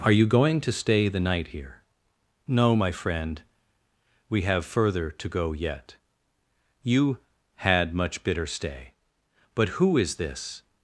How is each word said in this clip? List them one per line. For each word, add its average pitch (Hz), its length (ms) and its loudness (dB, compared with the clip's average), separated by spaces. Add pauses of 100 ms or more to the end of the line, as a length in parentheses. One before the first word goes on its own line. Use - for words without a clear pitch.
Are 113 80 6
you 107 140 6
going 139 360 4
to 123 100 -2
stay 104 380 2
the 98 100 -2
night 90 300 0
here?"" 69 340 -14 (640)
No, 120 280 4
my 98 160 0
friend. 80 520 -6 (840)
We 107 120 0
have 90 240 0
further 92 460 0
to - 180 -12
go 82 240 -4
yet."" 76 420 -8 (840)
You 131 380 0 (380)
had 90 360 2
much 87 300 -4
bitter 85 240 -4
stay. 67 460 -12 (600)
But 107 240 0
who 185 200 2
is 95 180 -2
this? - 480 -10 (220)